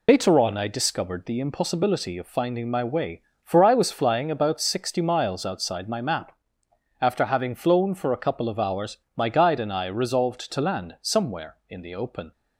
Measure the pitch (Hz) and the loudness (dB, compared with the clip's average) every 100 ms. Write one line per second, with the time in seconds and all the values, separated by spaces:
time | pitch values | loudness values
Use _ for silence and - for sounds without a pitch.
0 | - 277 - 156 113 101 101 - - - | 6 4 6 6 4 0 -4 -2 -4 -4
1 | 92 90 - 117 139 - 175 170 208 170 | -6 -6 -6 -4 -4 -4 -4 0 0 0
2 | - 87 - - 123 120 117 120 120 160 | -4 -10 -6 -4 -4 -4 -4 -4 -2 -4
3 | 107 85 _ _ - 165 202 254 185 - | -6 -10 _ _ 2 6 8 6 2 2
4 | 131 113 151 151 151 160 - 185 - - | 2 2 -2 0 0 0 -4 -4 -4 -2
5 | 165 170 113 95 98 92 - 90 98 117 | 0 2 0 -2 -6 -6 -6 -6 -6 -6
6 | 127 151 - _ _ _ _ _ _ _ | -4 -4 -6 _ _ _ _ _ _ _
7 | 127 - 120 131 123 117 170 180 196 185 | 0 2 0 0 -2 0 4 4 2 -2
8 | 143 123 - - 117 107 98 95 107 - | -2 0 -2 -2 -4 -2 -2 -2 -6 -12
9 | _ - 117 135 175 139 107 95 92 101 | _ -4 0 4 4 4 -2 -4 -4 -2
10 | 127 127 123 120 - - 160 156 87 - | 0 0 0 -4 -8 -4 -2 -4 -8 -10
11 | - 220 160 87 78 _ _ 92 85 90 | -2 -2 -2 -6 -12 _ _ -14 -10 -8
12 | 123 - 82 _ _ | -8 -8 -12 _ _